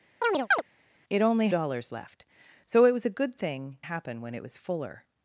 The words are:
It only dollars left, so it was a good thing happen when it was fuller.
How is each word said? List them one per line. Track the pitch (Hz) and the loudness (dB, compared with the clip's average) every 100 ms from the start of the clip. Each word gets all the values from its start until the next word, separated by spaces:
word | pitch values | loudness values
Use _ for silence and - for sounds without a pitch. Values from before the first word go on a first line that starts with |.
| _ _ 466 339 240 - - _ _ _ _ | _ _ 0 0 2 0 -2 _ _ _ _
It | 196 | 2
only | 220 226 214 | 4 4 2
dollars | 175 156 123 - | 2 0 -4 -6
left, | 113 - _ - _ - - | -12 -14 _ -20 _ -20 -20
so | - 233 247 | 2 6 6
it | |
was | 247 | 6
a | 233 | -2
good | 190 269 - | -2 -4 -2
thing | 175 135 135 135 | -6 -6 -10 -14
happen | - 165 135 117 | -10 -10 -8 -10
when | 117 | -10
it | 120 | -10
was | 127 - | -10 -10
fuller. | - 170 120 - _ _ | -6 -6 -6 -12 _ _